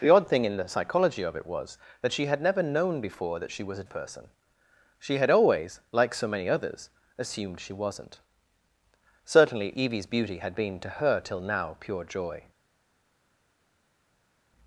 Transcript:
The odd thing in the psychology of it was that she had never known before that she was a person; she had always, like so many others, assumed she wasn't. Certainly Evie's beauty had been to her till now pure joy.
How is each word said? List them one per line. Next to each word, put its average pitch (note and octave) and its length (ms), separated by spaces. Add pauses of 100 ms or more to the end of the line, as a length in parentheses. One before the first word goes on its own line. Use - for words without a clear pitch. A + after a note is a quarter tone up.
The C#3+ 80
odd F#3 220
thing B2 160
in G2+ 100
the F#2 100
psychology A#2 580
of E2 120
it - 100
was D#2+ 300 (240)
that B2 140
she D3 100
had C#3+ 160
never F#3+ 220
known D#3 400
before F2 360
that F2 140
she - 100
was G2 160
a F#2+ 60
person; C#2 440 (680)
she C#3 220
had C3 100
always, C3 520 (100)
like A#2 240
so A2+ 140
many G2 200
others, - 400 (300)
assumed G2+ 400
she - 140
wasn't. G2+ 480 (1040)
Certainly B2 520
Evie's A#2 300
beauty G#2+ 300
had F2+ 180
been G2 240
to F#2 100
her A#2+ 300
till F2+ 220
now F#2 400
pure F2+ 240
joy. E2+ 400 (2250)